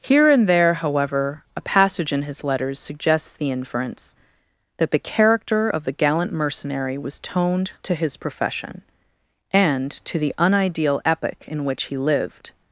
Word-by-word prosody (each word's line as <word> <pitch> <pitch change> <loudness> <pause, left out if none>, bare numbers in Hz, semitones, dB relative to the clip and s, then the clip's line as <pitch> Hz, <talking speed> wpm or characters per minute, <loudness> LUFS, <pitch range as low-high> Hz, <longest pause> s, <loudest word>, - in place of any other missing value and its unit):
Here 295 +2 +7
and 235 -9 +5
there, 170 -1 +6
however, 140 -2 -1
a - - -6
passage 195 -5 +3
in 140 0 -1
his 145 +1 -8
letters 135 0 -2
suggests 155 +2 -1
the 145 -3 -3
inference, 130 -1 -6 0.6
that - - +1
the - - +2
character 220 0 +2
of 160 -6 -2
the 130 - -3
gallant 155 +4 +1
mercenary 140 -3 -3
was 140 0 -8
toned 180 +1 -1
to 180 - -1
his 160 -3 -3
profession, - - -5 0.7
and 145 -9 +3
to - - -2
the 150 -3 -1
unideal 170 -5 +2
epoch 160 0 -1
in 150 -2 -5
which 135 -1 -2
he 140 - -6
lived. 145 +2 -2
155 Hz, 155 wpm, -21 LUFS, 140-180 Hz, 0.7 s, Here